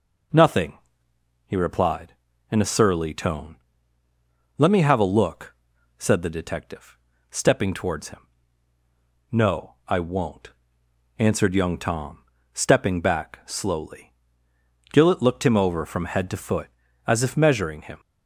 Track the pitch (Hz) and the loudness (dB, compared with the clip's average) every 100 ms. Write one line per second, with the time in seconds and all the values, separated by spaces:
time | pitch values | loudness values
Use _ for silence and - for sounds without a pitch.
0 | _ _ _ 156 160 - 78 - _ _ | _ _ _ 4 6 4 -4 -10 _ _
1 | _ _ _ _ _ 98 85 - 87 78 | _ _ _ _ _ -2 -2 0 0 -2
2 | 87 _ _ _ _ 110 104 - 107 85 | -12 _ _ _ _ -2 0 2 2 2
3 | 80 78 92 76 73 80 _ _ _ _ | -4 -6 -6 -6 -10 -20 _ _ _ _
4 | _ _ _ _ _ - 156 208 143 127 | _ _ _ _ _ 0 2 4 4 4
5 | 95 104 90 - - _ _ _ _ _ | 4 2 0 -4 -20 _ _ _ _ _
6 | - 98 85 80 - 80 _ - - _ | 0 0 0 -8 -8 -10 _ -20 -20 _
7 | _ _ _ - - 131 98 - 95 78 | _ _ _ 0 0 2 -2 -4 -6 -6
8 | - - _ _ _ _ _ _ _ _ | -10 -20 _ _ _ _ _ _ _ _
9 | _ _ _ 113 107 80 - _ - 95 | _ _ _ 0 0 0 -10 _ -4 -4
10 | 82 92 80 - - _ _ _ _ _ | -2 -6 -6 -10 -20 _ _ _ _ _
11 | _ - 110 107 101 95 90 85 - 82 | _ -2 0 2 0 0 -2 -4 -6 -6
12 | 76 82 _ _ _ - - 131 101 90 | -10 -16 _ _ _ -10 2 2 2 0
13 | 92 80 - - - - 98 80 78 - | 0 -2 -6 -18 -14 -8 -4 -4 -8 -18
14 | - _ _ _ _ _ _ _ _ 143 | -20 _ _ _ _ _ _ _ _ 4
15 | 170 170 120 - 135 110 95 85 78 90 | 4 4 0 2 2 2 2 -2 -6 -6
16 | 85 98 90 104 - 90 78 _ _ _ | -4 -4 -4 -8 -6 -6 -6 _ _ _
17 | - 113 127 - 156 120 80 76 - 80 | -4 -2 0 2 2 2 -4 -8 -16 -20
18 | _ _ | _ _